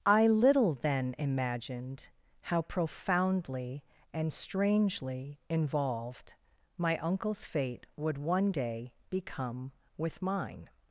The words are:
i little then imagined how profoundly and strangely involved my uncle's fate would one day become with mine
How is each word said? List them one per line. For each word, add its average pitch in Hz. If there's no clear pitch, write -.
i 214
little 226
then 131
imagined 127
how 170
profoundly 170
and 160
strangely 185
involved 135
my 165
uncle's 190
fate 131
would 147
one 180
day 120
become 131
with 160
mine 143